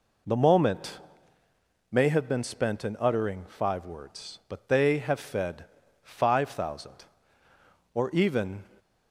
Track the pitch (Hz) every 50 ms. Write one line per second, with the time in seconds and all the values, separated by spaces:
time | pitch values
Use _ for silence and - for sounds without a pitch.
0 | _ _ _ _ _ 98 110 120 135 151 180 180 151 110 95 - - - - -
1 | - - - _ _ _ _ _ _ _ _ _ _ _ _ _ _ _ 107 123
2 | 135 151 156 160 135 123 135 120 117 - - - 127 113 104 104 - 107 107 -
3 | 120 123 117 110 110 104 95 92 90 - - - 110 98 95 90 85 90 85 76
4 | 69 67 _ - - - - - _ _ 101 - _ _ 131 135 139 147 147 147
5 | 131 151 143 - - - - 101 92 87 82 78 - - _ _ _ _ _ _
6 | _ - - - 123 117 123 131 143 - - - 90 78 73 71 - - - -
7 | - _ _ _ _ _ _ _ _ _ _ _ _ _ _ _ _ _ _ 117
8 | 127 127 - 165 196 196 139 117 101 92 95 101 101 _ - _ _ _ _ _
9 | _ _